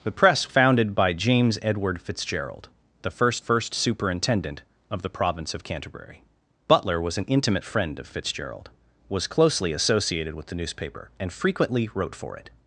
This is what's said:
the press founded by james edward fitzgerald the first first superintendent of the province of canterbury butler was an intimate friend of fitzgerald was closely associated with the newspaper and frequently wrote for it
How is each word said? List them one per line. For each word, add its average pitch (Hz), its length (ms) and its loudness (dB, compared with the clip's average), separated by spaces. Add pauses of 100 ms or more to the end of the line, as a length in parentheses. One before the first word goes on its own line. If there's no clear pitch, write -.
the 107 80 -4
press 175 380 4
founded 120 500 6
by 92 160 4
james 117 500 2
edward 98 400 -2
fitzgerald - 680 -8 (320)
the - 80 -2
first - 340 0
first 117 360 0
superintendent 92 880 -2 (300)
of 98 100 -4
the 95 80 -6
province 85 460 -2
of 82 80 -10
canterbury - 580 -10 (460)
butler 92 340 4
was 85 160 -2
an 98 80 -2
intimate 131 400 2
friend 78 340 -4
of - 80 -12
fitzgerald 69 600 -8 (420)
was 95 180 -2
closely 143 460 2
associated 80 600 0
with 76 120 -12
the 85 80 -8
newspaper 85 540 -8 (100)
and 92 140 -6
frequently 127 600 -2
wrote 92 200 -2
for - 220 -12
it - 140 -20 (160)